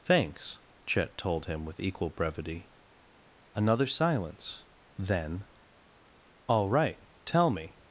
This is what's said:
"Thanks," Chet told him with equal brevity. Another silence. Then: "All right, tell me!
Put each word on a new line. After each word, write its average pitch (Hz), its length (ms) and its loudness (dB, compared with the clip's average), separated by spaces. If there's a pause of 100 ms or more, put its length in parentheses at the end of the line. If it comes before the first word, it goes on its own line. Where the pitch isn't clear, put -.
"Thanks," 123 540 0 (300)
Chet - 280 0
told 82 300 -2
him 80 180 -4
with 78 160 -10
equal 95 300 -2
brevity. 82 640 -6 (800)
Another 113 320 4
silence. 127 800 -2 (320)
Then: 92 480 -2 (1000)
"All 107 220 4
right, 139 300 2 (240)
tell 170 280 4
me! 85 260 -6 (140)